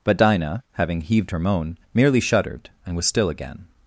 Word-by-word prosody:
But 105 -3 +2
Dinah, 110 - +2
having 85 -1 -2
heaved 105 +4 0
her 85 - -5
moan, 85 -3 -2 0.2
merely 125 +1 +4
shuddered - - -1 0.2
and 85 - -7
was 85 - 0
still - - +2
again. - - -11
95 Hz, 185 wpm, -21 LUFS, 85-110 Hz, 0.2 s, merely